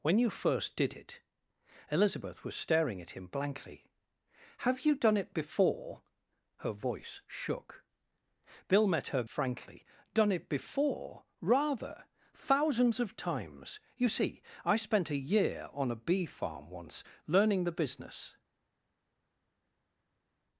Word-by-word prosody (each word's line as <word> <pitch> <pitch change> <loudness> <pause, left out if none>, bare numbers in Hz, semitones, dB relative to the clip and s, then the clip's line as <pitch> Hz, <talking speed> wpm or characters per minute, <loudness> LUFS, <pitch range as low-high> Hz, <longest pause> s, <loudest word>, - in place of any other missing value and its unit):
'When 170 +9 +4
you 240 -1 +4
first - - 0
did - - +1
it?' 485 +1 -15 0.7
Elizabeth 195 +7 +1
was - - -6
staring 155 - +1
at 85 - -11
him 95 -1 -10
blankly. 140 +7 -6 0.7
'Have 255 +1 +1
you 300 +1 +5
done 225 -6 +4
it 195 - -4
before?' 195 - 0 0.6
Her - - -3
voice - - -5
shook. - - -6 0.8
Bill 205 +3 +6
met 175 -5 +1
her 130 -4 0
frankly. 125 +2 -4 0.3
'Done 215 -2 +5
it 180 - -3
before? 275 - -2 0.2
Rather! 280 +1 +1 0.3
Thousands 270 -4 +3
of 235 -5 -1
times. 425 - -5 0.2
You 245 -1 +3
see, - - 0 0.2
I 210 - +4
spent 210 -6 +1
a 140 -2 -1
year 200 +8 +1
on 140 -3 -1
a 120 - -2
bee 175 - 0
farm 75 +4 -7
once, 85 -3 -9 0.2
learning 195 +2 +4
the 175 -1 -2
business.' 140 -6 -5
195 Hz, 130 wpm, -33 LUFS, -, 0.8 s, Bill